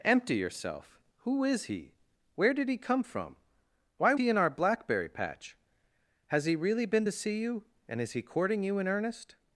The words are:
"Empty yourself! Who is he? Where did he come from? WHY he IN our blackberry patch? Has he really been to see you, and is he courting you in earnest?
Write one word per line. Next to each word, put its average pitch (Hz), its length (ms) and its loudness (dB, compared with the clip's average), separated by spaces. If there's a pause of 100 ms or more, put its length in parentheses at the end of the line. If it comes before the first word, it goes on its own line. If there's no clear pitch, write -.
"Empty 240 320 4
yourself! 90 640 -4 (180)
Who 269 260 -2
is 262 220 0
he? 80 280 -6 (400)
Where 233 220 2
did 269 140 -2
he 262 80 -2
come 247 260 0
from? 82 320 -8 (640)
WHY 233 180 4
he 254 160 2
IN 214 80 4
our 170 120 4
blackberry 135 600 0
patch? - 480 -8 (720)
Has 147 180 2
he 165 100 2
really 214 300 0
been 220 200 2
to 208 80 0
see 214 280 -4
you, 233 240 -4 (240)
and 113 120 -4
is 117 120 -2
he 120 100 -2
courting 190 400 -2
you 196 160 -2
in 190 100 -2
earnest? 208 500 -4 (180)